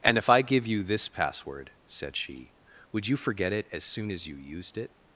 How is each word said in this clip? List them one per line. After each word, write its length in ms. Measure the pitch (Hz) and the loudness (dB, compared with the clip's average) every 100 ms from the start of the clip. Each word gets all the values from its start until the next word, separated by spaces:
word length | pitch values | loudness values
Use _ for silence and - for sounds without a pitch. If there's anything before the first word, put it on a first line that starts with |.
"And 140 | 110 113 | 6 4
if 120 | - | 6
I 120 | 123 | 6
give 260 | 131 131 113 | 6 2 4
you 160 | 107 | 0
this 260 | 95 107 - | 0 0 0
password," 640 | - 76 - - 69 67 _ | 0 -2 -2 -8 -12 -14 _
said 320 | - - 71 - | -6 -6 -4 -8
she, 360 | - 65 62 _ - - - | -8 -12 -16 _ -20 -20 -6
"would 160 | 110 104 | -4 0
you 100 | 139 | 0
forget 360 | - 101 92 | -2 0 0
it 160 | 104 - | 0 -4
as 120 | 82 | -6
soon 260 | - - 107 | -4 -4 -4
as 160 | 90 | -6
you 100 | 80 | -8
used 440 | 69 69 82 90 - | -12 -12 -10 -8 -8
it?" 180 | 117 _ _ | -10 _ _